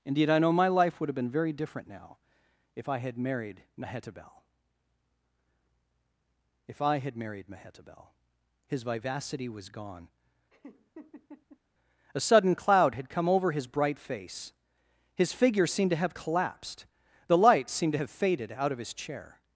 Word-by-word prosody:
Indeed, 150 +3 +1
I 155 0 +6
know 165 +1 +4
my 180 +2 +5
life 180 -3 +2
would 155 -2 -4
have 140 - -5
been 125 -2 -3
very 160 +4 -1
different 150 0 -9
now - - -19 0.6
if - - -11
I 135 - -1
had 125 -1 -8
married 120 -8 -6
Mehetabel - - -12 2.3
if - - -16
I 145 0 +1
had 135 -3 -9
married 105 -4 -10
Mehetabel." - - -21 0.5
His 140 -5 -6
vivacity 130 +3 -6
was 105 -4 -13
gone, 100 -5 -15 2.1
a - - -3
sudden 200 -6 +6
cloud 195 0 +5
had 135 -1 -11
come 170 0 -2
over 185 0 +3
his 145 -5 -5
bright 145 +2 -1
face, 100 - -10 0.6
his 180 -3 +1
figure 210 -9 +3
seemed 190 +3 +1
to 170 - +1
have 175 0 -2
collapsed, 175 +3 -4 0.4
the 170 -2 +6
light 215 - +7
seemed 165 -2 -1
to 150 - -2
have 150 -2 -5
faded 180 - -2
out 140 +2 -2
of 135 - -6
his 115 - -8
chair. - - -12
145 Hz, 155 wpm, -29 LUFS, 125-175 Hz, 2.3 s, light